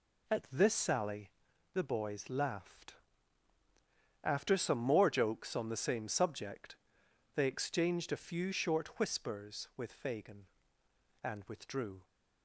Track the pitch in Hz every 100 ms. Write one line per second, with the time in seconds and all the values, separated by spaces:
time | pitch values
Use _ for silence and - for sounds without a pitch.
0 | _ _ _ 220 - 131 214 - - 131
1 | 104 104 101 _ _ _ _ 190 151 117
2 | 107 104 - 131 143 101 - - - -
3 | _ _ _ _ _ _ _ _ _ _
4 | _ _ - 143 - 190 - 123 120 160
5 | 190 - 110 110 - 127 113 113 - 120
6 | 110 - 180 131 101 - - - _ _
7 | _ _ _ - 135 - - - 170 175
8 | - 131 - 170 185 190 185 160 - -
9 | 220 - 123 104 104 - - - 117 -
10 | 139 113 101 101 92 _ _ _ _ _
11 | _ _ 131 104 - 107 - 139 110 95
12 | _ _ _ _